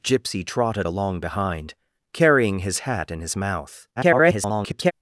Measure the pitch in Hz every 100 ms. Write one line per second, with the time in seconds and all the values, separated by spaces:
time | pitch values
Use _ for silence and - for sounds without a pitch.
0 | - 127 - 98 87 - 117 107 85 92
1 | 98 90 85 101 98 82 78 - _ _
2 | _ - 160 139 110 98 95 90 - 110
3 | 78 82 82 98 98 87 73 - _ -
4 | 175 143 165 202 202 147 101 - 180 -